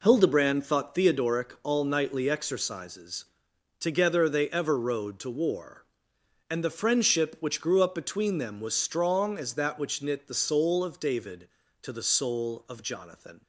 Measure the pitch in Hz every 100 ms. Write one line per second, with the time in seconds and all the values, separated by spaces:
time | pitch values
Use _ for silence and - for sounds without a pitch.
0 | 202 247 180 147 139 143 139 147 - -
1 | 185 135 120 120 123 - 147 147 143 143
2 | 139 135 131 151 - 123 - 98 90 90
3 | 87 - - _ _ _ _ _ 170 151
4 | 175 170 160 147 147 165 156 135 120 117
5 | 104 98 127 123 160 98 73 - _ _
6 | _ _ _ _ _ 165 160 - 220 240
7 | - 165 160 - 156 - 160 190 180 175
8 | 143 202 208 175 117 104 110 - - 165
9 | 175 185 208 202 123 117 143 156 143 -
10 | 143 143 - 123 - 151 165 180 180 -
11 | 151 123 101 90 90 _ _ _ - 113
12 | - - 131 120 117 117 - 117 107 107
13 | 87 - - 85